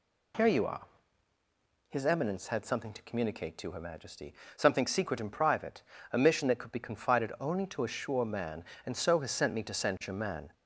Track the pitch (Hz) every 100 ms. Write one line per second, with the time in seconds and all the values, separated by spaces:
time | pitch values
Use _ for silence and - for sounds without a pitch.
0 | _ _ _ - 226 143 87 - - _
1 | _ _ _ _ _ _ _ _ _ 143
2 | 135 170 117 95 - 113 - 123 110 104
3 | - 117 113 - 82 - 87 85 85 80
4 | - - 73 - - - 147 135 123 -
5 | 175 123 107 - 156 113 73 - _ -
6 | - 120 147 156 135 120 117 120 - 110
7 | - 120 110 - 139 185 190 - 117 -
8 | - 131 117 104 82 80 - - - 123
9 | - 170 135 - 139 113 107 - 110 95
10 | - 98 107 80 73 _